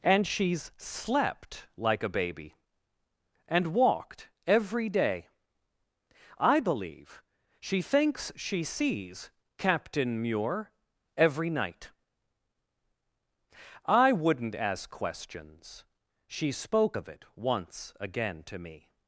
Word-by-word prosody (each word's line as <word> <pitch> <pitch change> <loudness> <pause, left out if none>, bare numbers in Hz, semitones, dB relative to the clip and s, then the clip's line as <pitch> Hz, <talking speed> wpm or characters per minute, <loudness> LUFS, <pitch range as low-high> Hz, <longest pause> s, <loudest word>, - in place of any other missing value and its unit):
And 195 +3 +6
she's 175 -4 -1
slept - - -2
like - - +1
a - - 0
baby 85 -3 -4 0.9
and 175 +1 +2
walked 245 +11 +2 0.2
every 225 +1 +3
day. 200 -1 0 1.1
I 305 - +6
believe - - -5 0.4
she 190 -1 -1
thinks 285 +7 +2
she 185 -5 -3
sees 100 - -3 0.3
Captain 145 -10 0
Muir 115 - -2 0.4
every 165 +1 +4
night. 115 - -4 1.9
I 250 +5 +7
wouldn't 155 - +1
ask - - -3
questions, 75 -1 -10 0.4
she 150 -2 -2
spoke 220 - +1
of - - -7
it - - -17
once 110 -5 -4
again 100 -4 -4
to 95 - -11
me. 80 -3 -16
160 Hz, 100 wpm, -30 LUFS, -, 1.9 s, I